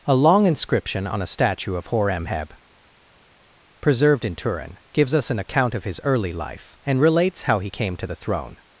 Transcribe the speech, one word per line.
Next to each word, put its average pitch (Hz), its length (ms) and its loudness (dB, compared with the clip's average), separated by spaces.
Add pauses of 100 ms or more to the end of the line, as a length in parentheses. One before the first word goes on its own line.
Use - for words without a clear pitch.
A 139 80 4
long 196 320 6
inscription 107 580 0
on 98 160 -4
a 87 60 -4
statue 101 480 -2
of 87 120 -6
Hor 104 220 0
em 87 160 -2
heb, 80 300 -6 (1300)
preserved 143 440 2
in 92 120 -4
Turin, 87 420 -6 (140)
gives 139 200 0
us 147 160 0
an 113 120 -2
account 123 340 0
of 104 80 -6
his 95 220 -6
early 113 280 0
life 71 540 -10
and 131 140 0
relates 165 420 2
how 113 160 2
he 95 100 -4
came 95 300 -4
to - 100 -6
the 92 120 -8
throne. 76 420 -6 (220)